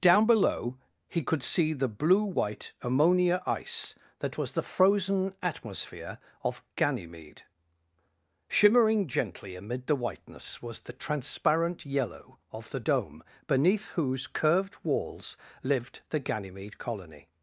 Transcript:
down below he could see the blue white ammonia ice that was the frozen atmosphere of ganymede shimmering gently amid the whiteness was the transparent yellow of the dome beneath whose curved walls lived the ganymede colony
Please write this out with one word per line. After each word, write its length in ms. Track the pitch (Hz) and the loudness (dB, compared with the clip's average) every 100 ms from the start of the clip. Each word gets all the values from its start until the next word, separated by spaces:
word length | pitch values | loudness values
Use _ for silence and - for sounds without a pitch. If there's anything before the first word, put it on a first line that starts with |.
down 240 | 175 190 | 8 6
below 540 | 220 226 139 85 113 131 _ _ _ | 6 4 4 2 -4 -6 _ _ _
he 140 | 170 | -4
could 220 | 131 147 | 0 -2
see 300 | - - 156 | 0 0 0
the 140 | 143 127 | 0 -2
blue 360 | 104 156 196 | 0 4 4
white 500 | 208 151 104 107 - _ | 4 0 -2 -4 -12 _
ammonia 640 | 123 127 165 185 180 175 | 0 4 4 4 2 2
ice 480 | - 113 - - - - _ _ | 0 -2 -4 -10 -10 -16 _ _
that 160 | 139 | -4
was 180 | - 135 | -2 -2
the 100 | - | -4
frozen 720 | - - 190 202 190 196 190 - | -6 4 6 6 0 0 0 -2
atmosphere 760 | 180 - 110 95 - 87 82 110 - _ | -4 -4 -8 -8 -10 -8 -8 -10 -14 _
of 200 | 123 - _ | -4 -4 _
ganymede 680 | - 147 127 85 85 78 - - _ _ _ _ _ _ _ _ _ _ | -2 0 0 -6 -12 -14 -18 -20 _ _ _ _ _ _ _ _ _ _
shimmering 580 | - 208 240 220 220 160 | 4 6 6 4 2 0
gently 480 | 147 107 - 101 | 0 -2 -6 -10
amid 300 | 92 104 127 | -8 -6 -6
the 100 | 127 | 0
whiteness 680 | 143 120 - - 76 - - | 0 0 -4 -14 -14 -12 -10
was 200 | 120 113 | -10 -10
the 120 | - | -12
transparent 920 | - - 151 - - 160 160 165 180 | -12 -4 -4 -4 0 2 2 0 -4
yellow 540 | 139 135 110 78 - - _ | -2 -2 -2 -6 -16 -20 _
of 200 | 113 - | -12 -6
the 100 | 131 | -4
dome 440 | 113 139 85 78 - - - | 0 0 -2 -14 -18 -20 0
beneath 420 | 131 160 208 - | 4 4 2 -2
whose 380 | - 135 131 - | -2 -2 -2 -6
curved 500 | - 156 175 190 - | -2 2 2 -2 -8
walls 520 | 165 127 82 85 - - - - | -2 0 -2 -8 -12 -16 -20 -8
lived 380 | 131 135 120 - _ | -2 -2 -2 -18 _
the 100 | 151 | -4
ganymede 580 | 131 113 98 95 104 - | -2 -4 -4 -10 -12 -8
colony 500 | - 107 85 76 - _ | -6 -6 -8 -14 -18 _